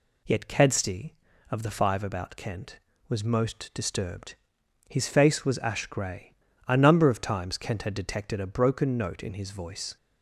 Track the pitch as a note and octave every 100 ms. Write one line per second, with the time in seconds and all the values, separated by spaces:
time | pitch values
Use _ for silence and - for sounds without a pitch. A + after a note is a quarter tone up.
0 | _ _ - A2 - - C#3+ - - F#2
1 | D#3 _ _ _ _ A2 A2 - G2+ F#2+
2 | G2+ F#2 - - - F2+ - - _ _
3 | _ A#2 A2 A#2 A2+ - - - - -
4 | F#2 F#2 - - _ _ _ _ _ C3+
5 | - D3 D3 D3 C#3 B2 A2+ G#2 - -
6 | F#2+ F2+ - _ _ _ - B2+ C#3+ E3+
7 | D#3 A2 - G2+ F2+ - - G#2+ A2 G2
8 | F#2 G#2+ - G2+ F#2+ A2 B2+ C3+ C#3 B2
9 | F#2+ - - G2 G2 G#2 E2+ - - -
10 | _ _